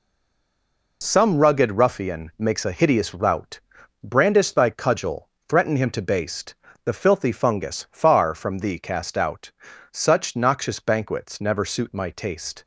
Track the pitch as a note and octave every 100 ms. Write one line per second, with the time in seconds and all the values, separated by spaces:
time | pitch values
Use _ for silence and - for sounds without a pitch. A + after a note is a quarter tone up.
0 | _ _ _ _ _ _ _ _ _ _
1 | - F#3 A3 D3+ D3+ C#3 A#2+ G2+ B2 -
2 | F#2 D#2+ E2 - A2 G#2+ G2+ F2+ E3 A#2
3 | - F2 G2 E2 - - _ _ - _
4 | G2+ A#2 F3+ G#3 - - A#2+ - C3 A#2
5 | F#2 D2 _ _ _ D#3 E3 C#3+ B2+ A2
6 | F#2 F#2+ D2+ - - _ _ - - A2
7 | F#3+ G3+ C3 G#2 B2+ G#2 D2+ - - -
8 | D#3+ B2+ E2 E2 G#2 G2 G#2 E2+ - F2+
9 | E2 G2+ E2 D2+ - _ - - - -
10 | - F3+ - A#2+ B2 C#3 - G#2+ - A2
11 | G2+ D2 - - G#2 G#2 F#2+ - A#2+ -
12 | F2+ - G#2 D#2+ - -